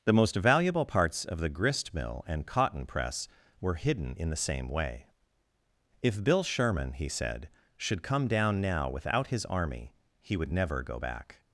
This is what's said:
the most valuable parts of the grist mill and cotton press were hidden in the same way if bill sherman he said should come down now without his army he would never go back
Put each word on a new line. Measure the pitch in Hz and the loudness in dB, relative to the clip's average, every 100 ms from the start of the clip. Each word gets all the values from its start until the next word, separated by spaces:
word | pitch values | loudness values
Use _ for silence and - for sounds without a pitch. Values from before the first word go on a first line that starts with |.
the | - | 6
most | 110 110 | 6 6
valuable | 98 104 147 180 175 | 4 4 6 4 0
parts | 143 98 82 - | 2 4 4 2
of | - 82 | -6 -2
the | 82 | -2
grist | 76 117 143 - | 2 0 0 -4
mill | 82 58 60 - | -4 -4 -6 -4
and | 78 73 | -4 0
cotton | 127 131 73 65 | 0 0 0 -6
press | - 62 - - - _ _ | -4 -4 -4 -10 -16 _ _
were | 92 | -2
hidden | 85 143 123 65 | 0 0 0 -4
in | 65 82 | -2 -2
the | 78 - | -2 -2
same | 67 64 | -4 -2
way | 76 73 60 - _ _ _ _ _ _ _ _ _ | -2 -4 -6 -16 _ _ _ _ _ _ _ _ _
if | 123 104 | -2 0
bill | 104 185 | 2 2
sherman | 180 - 120 87 65 | 2 0 0 0 -2
he | 65 73 | -4 -6
said | - 60 57 - _ _ | -4 -4 -6 -12 _ _
should | _ - 98 | _ -4 -4
come | - 139 127 | -2 -2 2
down | 110 107 98 | 2 2 2
now | 98 85 67 | 0 0 -2
without | 67 - 123 139 | -4 -2 -2 0
his | 117 - | -4 -2
army | 92 80 - 58 _ _ _ | -2 -2 -4 -12 _ _ _
he | - 95 | -4 -2
would | 78 | 0
never | 87 90 65 | 0 0 -2
go | 64 60 | -6 -6
back | 62 58 - - _ | -6 -8 -14 -20 _